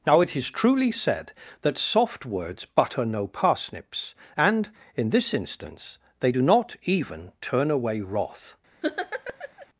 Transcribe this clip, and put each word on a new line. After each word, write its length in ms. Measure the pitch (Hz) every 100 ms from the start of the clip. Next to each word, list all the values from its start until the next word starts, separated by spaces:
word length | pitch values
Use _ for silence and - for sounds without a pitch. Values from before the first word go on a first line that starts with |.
| -
Now, 140 | 156
it 160 | 175
is 140 | 139 123
truly 440 | - 240 269 262
said 400 | - - 82 - - - -
that 160 | 147 -
soft 480 | - 214 233 -
words 380 | 127 98 85 90
butter 420 | - - 120 -
no 220 | 113 107 101
parsnips, 880 | - 185 123 - 90 - - - - -
and, 340 | - 165 220 208 _ -
in 140 | - 110
this 240 | 226 -
instance, 640 | 120 85 - 76 76 - - _ _
they 120 | 127
do 120 | 127
not 340 | 135 233 - -
even 460 | - 185 - 78 87 _
turn 300 | - 131 147
away 300 | 143 117 110
wrath. 560 | 95 104 92 - - - _ _ 302 - - - - - 587 _ -